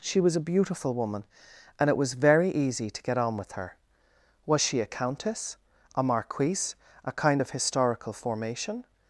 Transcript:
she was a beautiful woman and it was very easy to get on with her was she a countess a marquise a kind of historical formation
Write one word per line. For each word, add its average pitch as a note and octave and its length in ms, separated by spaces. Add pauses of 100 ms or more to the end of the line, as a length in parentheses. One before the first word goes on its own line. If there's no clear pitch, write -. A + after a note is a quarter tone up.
she - 160
was F3 160
a E3+ 60
beautiful E3+ 540
woman G#2 300 (540)
and D3 80
it D3 80
was B2+ 200
very D3+ 380
easy B2+ 380
to - 140
get B2 160
on A#2 180
with G2+ 160
her F#2 240 (720)
was D3+ 160
she - 180
a G#2 60
countess - 720 (380)
a C3 80
marquise C3 720 (280)
a C3 80
kind C#3+ 300
of C3 120
historical B2 600
formation A#2 760 (240)